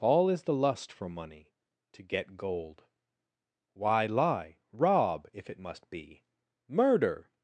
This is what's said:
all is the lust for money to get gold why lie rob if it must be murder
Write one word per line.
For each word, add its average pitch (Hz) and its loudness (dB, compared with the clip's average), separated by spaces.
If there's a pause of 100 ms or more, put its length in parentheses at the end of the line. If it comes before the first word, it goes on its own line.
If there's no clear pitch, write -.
all 160 4
is 180 -2
the 160 0
lust 135 0
for - -12
money 80 -14 (380)
to - -20
get 95 -6
gold 85 -8 (880)
why 107 2
lie 110 -2 (120)
rob 117 0
if 98 -14
it - -12
must 90 -12
be 76 -14 (460)
murder 151 0 (140)